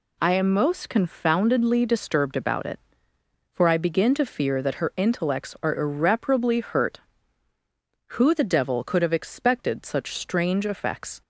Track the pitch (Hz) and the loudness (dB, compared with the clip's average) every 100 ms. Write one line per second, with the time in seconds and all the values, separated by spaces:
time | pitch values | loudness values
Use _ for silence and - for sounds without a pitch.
0 | _ _ 170 185 190 196 285 359 - 214 | _ _ 0 2 2 2 2 -2 -2 -2
1 | 175 - 165 165 220 254 233 240 233 226 | -2 -2 0 2 2 2 2 0 0 -2
2 | - 151 139 139 120 117 - - _ _ | 0 -2 0 -2 -4 -4 -6 -10 _ _
3 | _ _ _ _ _ - 170 165 165 160 | _ _ _ _ _ 0 2 4 0 2
4 | 226 277 269 - 135 135 135 - 165 - | 2 2 -2 -2 -2 0 -2 -2 -4 0
5 | 208 233 151 135 - - 156 - 147 143 | -2 0 -2 -4 -6 -4 -2 -2 -4 2
6 | 165 226 - 262 240 233 - 143 117 - | 2 2 0 0 2 0 0 0 0 -4
7 | _ _ _ _ _ _ _ _ _ _ | _ _ _ _ _ _ _ _ _ _
8 | _ - 269 330 214 151 127 123 - 180 | _ 2 2 2 2 2 2 -2 0 0
9 | 170 160 - - 240 254 - 117 - 143 | 0 -2 -4 -2 0 0 -2 -4 -4 -6
10 | - - - 180 175 190 208 196 104 - | -4 -12 -4 -2 0 -2 -2 -4 -4 -6
11 | - - | -12 -16